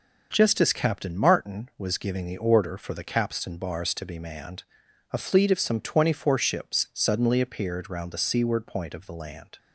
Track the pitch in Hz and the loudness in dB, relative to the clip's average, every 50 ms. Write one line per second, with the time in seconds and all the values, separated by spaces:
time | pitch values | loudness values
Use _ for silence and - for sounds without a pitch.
0 | _ _ _ _ _ _ - - 214 214 - - 180 - - - - 117 101 - | _ _ _ _ _ _ 4 4 4 4 6 2 2 2 2 0 0 0 0 0
1 | - 90 85 92 120 165 185 - - 101 95 101 120 - _ - 101 92 92 - | -4 -6 -2 2 4 4 4 4 2 -6 -8 -8 -8 -10 _ -6 -4 -4 -4 -4
2 | - 101 92 95 90 87 90 90 104 117 113 110 92 82 90 - - - 87 98 | -4 -4 -4 -2 -4 -4 -6 -2 4 6 6 6 6 2 -6 -8 -8 -8 -8 -8
3 | 98 - - 117 104 - - - - 95 87 87 98 92 87 82 87 - - - | -8 -2 0 0 0 0 -6 -8 -8 -8 -8 -6 -4 -4 -2 -2 -2 -4 -4 -6
4 | - 87 87 82 82 82 78 76 71 80 92 - - _ _ _ _ _ _ _ | -6 -8 -8 -8 -8 -10 -10 -10 -10 -10 -12 -12 -14 _ _ _ _ _ _ _
5 | _ _ - 120 - - - 190 196 196 190 - - - 117 110 - - - 156 | _ _ -6 -6 -2 4 4 4 6 6 2 0 2 0 -2 -2 -2 2 4 4
6 | 156 165 156 - - 147 135 123 - - - 82 - _ - - - _ _ - | 4 4 2 2 2 2 2 2 0 -2 -2 -4 -8 _ -4 -4 -4 _ _ -2
7 | - - 107 113 120 117 123 127 127 - - - 104 90 87 90 90 95 90 85 | 0 0 2 2 4 4 4 2 0 -2 -2 -4 -4 -2 -2 -4 -6 -6 -6 -6
8 | 87 87 90 - - - - 120 120 120 117 113 110 - - 98 87 80 - 82 | -6 -6 -6 -6 -4 0 0 0 2 2 0 -2 -2 -4 -6 -6 -4 -4 -8 -10
9 | - - 87 82 78 76 73 78 80 _ - - _ _ | -10 -10 -10 -10 -10 -10 -12 -14 -16 _ -20 -20 _ _